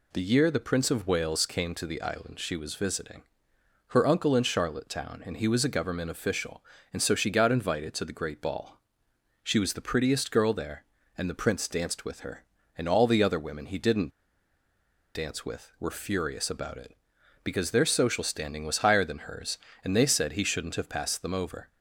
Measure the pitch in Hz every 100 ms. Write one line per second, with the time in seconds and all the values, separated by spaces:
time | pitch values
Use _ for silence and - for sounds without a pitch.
0 | _ 107 92 127 165 147 - 131 - 123
1 | 95 87 80 80 - - 87 82 82 80
2 | - - - - - 85 76 - 98 -
3 | - - _ _ _ _ _ _ _ 127
4 | 135 165 151 127 123 - 85 76 - -
5 | 80 80 - - 110 120 135 92 82 87
6 | 82 - 101 - - - - - _ -
7 | - 104 107 107 117 127 95 76 78 -
8 | 80 73 82 76 73 - - - _ _
9 | _ _ _ _ - 110 95 - - 123
10 | 127 135 - 117 110 95 73 73 _ _
11 | _ - 90 85 - 90 - 85 85 -
12 | - - - - _ _ _ - 85 98
13 | 120 113 98 90 73 73 73 90 113 107
14 | 78 _ _ _ _ _ _ _ _ _
15 | _ - 78 - - 60 - _ - -
16 | - 95 78 67 - - 71 - 62 _
17 | _ _ _ _ - 98 87 117 151 -
18 | 123 - - - 73 76 78 - 107 104
19 | 82 71 - - - - - - 92 98
20 | 139 - 76 80 101 - 82 - 87 76
21 | 76 - 85 92 87 - - _